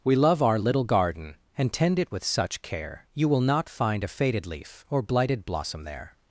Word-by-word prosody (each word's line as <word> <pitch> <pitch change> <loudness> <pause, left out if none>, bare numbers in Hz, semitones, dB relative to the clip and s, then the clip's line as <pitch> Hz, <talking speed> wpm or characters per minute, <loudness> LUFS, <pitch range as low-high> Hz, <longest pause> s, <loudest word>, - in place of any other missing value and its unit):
We 130 +1 +4
love 155 +4 +5
our 110 -3 +4
little 125 +5 +1
garden, 80 -8 0 0.2
And 135 -4 0
tend 175 +3 +2
it 180 - -1
with 95 - -7
such - - -1
care, - - -9
You 155 +1 +1
will 140 -3 +3
not 145 +5 +1
find 110 -4 -2
a - - -2
faded 125 -8 -1
leaf 80 -4 -13
Or 140 -2 0
blighted 125 -1 0
blossom 80 -1 -6
there. 75 -1 -12
125 Hz, 210 wpm, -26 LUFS, 100-140 Hz, 0.2 s, love